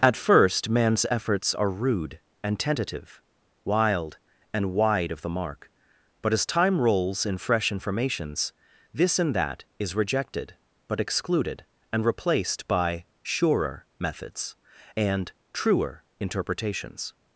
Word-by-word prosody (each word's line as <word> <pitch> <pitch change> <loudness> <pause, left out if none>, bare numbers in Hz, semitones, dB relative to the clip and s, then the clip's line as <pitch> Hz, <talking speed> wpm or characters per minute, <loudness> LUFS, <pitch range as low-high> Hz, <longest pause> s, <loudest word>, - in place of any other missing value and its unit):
At 130 -3 +8
first 95 +3 +6
man's 110 -1 +4
efforts 110 -5 +1
are 105 -1 +1
rude 100 -4 -2 0.2
and 105 0 -1
tentative, 150 0 -3 0.4
wild 100 -7 +1 0.4
and 100 -3 0
wide 105 -4 +2
of 80 - -6
the 85 - -6
mark, 90 0 -6 0.5
but 110 - +1
as 110 - +3
time 180 +1 +3
rolls 95 -4 +2
in 95 -3 -2
fresh 115 +2 +2
informations 100 - -2 0.4
this 180 +2 +3
and 155 -9 +1
that 75 -7 -1
is 100 -2 -4
rejected 120 +5 -2 0.3
but - - -1
excluded - - 0 0.3
and 110 0 0
replaced 115 - +1
by 85 -1 0 0.2
surer - - +1
methods - - -5 0.4
and 95 -4 0 0.2
truer - - +1 0.2
interpretations. 105 -4 -4
105 Hz, 125 wpm, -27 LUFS, 90-115 Hz, 0.5 s, At